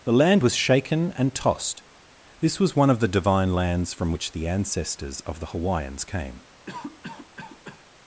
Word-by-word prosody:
The 115 - 0
land 175 +11 +6
was 120 - +3
shaken 155 +6 +2
and 130 0 0
tossed. - - -1 0.6
This 160 0 0
was 190 -3 +2
one 140 -2 +5
of 130 -4 +4
the 115 - +2
divine 95 -2 +2
lands 90 -1 -1
from 85 -2 -3
which 85 - -4
the 80 -1 -6
ancestors 85 -7 -4
of - - -10
the - - -9
Hawaiians 80 -5 -4
came. 70 -8 -9
95 Hz, 155 wpm, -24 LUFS, 85-135 Hz, 0.6 s, land